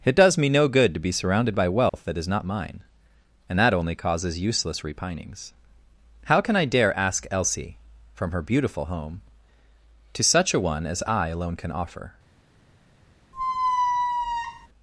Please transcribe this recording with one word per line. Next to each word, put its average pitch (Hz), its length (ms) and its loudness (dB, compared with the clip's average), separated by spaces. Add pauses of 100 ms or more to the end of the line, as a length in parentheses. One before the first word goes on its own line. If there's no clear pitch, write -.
It 135 120 2
does 185 220 8
me 143 120 2
no 143 180 4
good 123 260 4
to 80 60 -6
be 87 120 -2
surrounded 101 420 0
by 92 160 2
wealth 104 360 0
that 82 120 -6
is 82 100 -6
not 95 180 -2
mine, 98 380 -8 (640)
and 92 120 0
that 113 140 6
only 82 220 0
causes 85 440 -4
useless 92 440 -4
repinings; 85 720 -10 (720)
how 160 160 6
can 208 140 0
I 180 100 4
dare 110 320 4
ask 95 340 -2
Elsie 90 460 -4 (360)
from 90 180 -4
her 87 100 -2
beautiful 110 440 0
home 82 360 -8 (920)
to 117 100 -4
such - 300 2
a 151 60 2
one 82 260 -2
as 82 180 -6
I 98 260 0
alone 85 260 -4
can 85 160 -8
offer 87 420 -8 (2750)